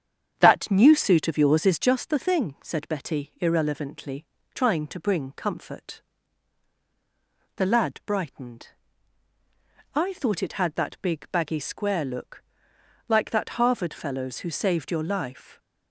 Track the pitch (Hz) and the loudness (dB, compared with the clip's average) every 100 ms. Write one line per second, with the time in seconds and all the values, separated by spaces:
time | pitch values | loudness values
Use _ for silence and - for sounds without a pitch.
0 | _ _ _ _ 175 - - 190 262 311 | _ _ _ _ 6 6 2 6 8 8
1 | - 165 - 151 143 156 196 170 - 254 | 4 2 2 2 4 4 2 2 0 0
2 | - 302 - 359 185 - - 156 - 147 | -2 -2 0 0 -2 -8 -8 -8 -4 -8
3 | - 151 143 _ 170 165 151 147 139 139 | -4 -6 -6 _ 0 2 0 -2 -8 -8
4 | - 135 _ _ _ - 254 165 151 180 | -10 -10 _ _ _ -2 0 0 -4 -4
5 | 202 180 135 - 208 185 - - - - | -2 -2 -4 -6 -6 -6 -12 -14 -14 -20
6 | _ _ _ _ _ _ _ _ _ _ | _ _ _ _ _ _ _ _ _ _
7 | _ _ _ _ _ - 190 233 156 - | _ _ _ _ _ -4 0 2 0 -6
8 | - 202 165 - 123 117 - _ _ _ | -6 -4 -4 -10 -14 -14 -20 _ _ _
9 | _ _ _ _ _ _ _ _ _ 294 | _ _ _ _ _ _ _ _ _ -2
10 | 370 359 233 196 160 - 175 160 156 - | -2 -2 -2 -2 -4 -2 -2 -2 -6 -4
11 | 180 160 - 175 156 156 - - 202 190 | -4 -4 -4 -4 -2 -4 -6 -6 -2 -2
12 | 139 127 - - _ _ _ _ _ _ | -2 -6 -10 -20 _ _ _ _ _ _
13 | _ 220 - 220 - - 240 247 175 - | _ 0 0 -4 -4 0 0 2 -4 -6
14 | 151 135 131 - 170 - 202 170 - 165 | -6 -4 -6 -6 -8 -2 0 0 -2 -4
15 | 160 202 131 - - - _ _ _ | -2 -4 -6 -10 -20 -20 _ _ _